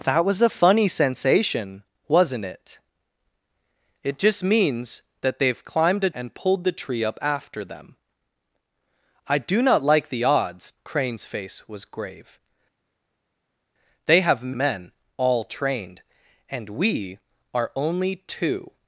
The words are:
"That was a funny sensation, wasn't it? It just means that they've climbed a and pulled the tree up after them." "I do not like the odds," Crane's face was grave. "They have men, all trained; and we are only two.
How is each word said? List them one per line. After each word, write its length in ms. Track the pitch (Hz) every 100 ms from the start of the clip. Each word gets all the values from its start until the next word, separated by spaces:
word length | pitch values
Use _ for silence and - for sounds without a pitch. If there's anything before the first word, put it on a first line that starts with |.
"That 220 | 131 143
was 160 | 180 190
a 80 | 226
funny 380 | - 175 214 202
sensation, 960 | - 139 127 135 175 - 123 98 98 _ _ _
wasn't 360 | 160 165 123
it? 360 | 98 - - - _ _ _ _ _ _ _ _ _ _ _ _
It 140 | 139 139
just 260 | 220 208
means 600 | 185 226 175 117 123 - _ _
that 160 | 131 -
they've 280 | 131 120
climbed 380 | - 160 165 196
a 60 | 185
and 200 | 127 123
pulled 300 | - 190 190
the 80 | 180
tree 320 | - - 120
up 160 | 107 -
after 440 | 147 143 - 110 92
them." 320 | 82 - - _ _ _ _ _ _ _ _ _ _ _ _ -
"I 120 | 143
do 220 | - 202
not 220 | 262 185
like 240 | 135 - -
the 160 | 120
odds," 480 | 120 143 95 90 - _
Crane's 420 | - 151 127 113
face 440 | - 110 95 - -
was 160 | 104
grave. 560 | - - 101 90 - - _ _ _ _ _ _ _ _ _ _ _ _ _ _ _ _
"They 160 | - 175
have 360 | 170 127 127
men, 360 | 127 139 101 87 _ _ -
all 280 | 127 123
trained; 580 | 110 - 135 127 92 90 _ _ _ _ _
and 200 | 131 104
we 500 | 107 214 147 95 95 _ _ _
are 160 | 123 117
only 420 | 135 151 180 185 190
two. 560 | - - 165 107 - _